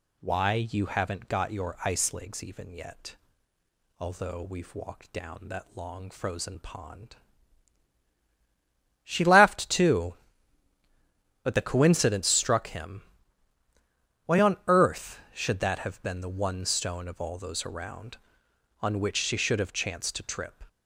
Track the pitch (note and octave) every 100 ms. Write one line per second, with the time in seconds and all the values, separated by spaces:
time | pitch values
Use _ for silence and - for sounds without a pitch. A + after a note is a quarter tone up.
0 | _ _ - F2 G2 A2+ A2+ G#2+ G2 -
1 | F#2 G2 - G2 F2+ G#2 F2+ - G2+ F2
2 | - F#2 F2+ - F#2 - F#2 E2+ E2 -
3 | - - _ _ _ _ _ _ _ _
4 | F2 F2+ F2+ F2 F2+ F#2 E2 G2+ - -
5 | - F2+ E2+ F2+ G2 F#2+ - - F2 F2+
6 | F#2+ - G2+ F2 - F#2 - - D#2 E2
7 | A#2 - _ _ _ _ _ _ _ _
8 | _ _ _ _ _ _ _ _ _ _
9 | - - E3+ F#3 G#3 - - - F3 G#2
10 | E2+ - _ _ _ _ _ _ _ _
11 | _ _ _ _ C3 G#2+ - B2+ D#3 E3
12 | B2 G2+ - - - A2+ - - E2 G2
13 | - _ _ _ _ _ _ _ _ _
14 | _ _ - F3 G#3 F3+ - F#3 D#3 -
15 | - - - - - G2 G2 F#2 G2+ -
16 | G2+ F#2 F#2 F#2+ G2 F#2 F2+ - F#2+ F2
17 | F2 F2+ E2+ F2+ F2+ F2 F#2 F2 F2+ F2+
18 | A2+ - _ _ _ _ _ _ G#2 G#2
19 | G2 - - G#2+ - G#2+ F#2+ - - F2
20 | - - - - - _ - _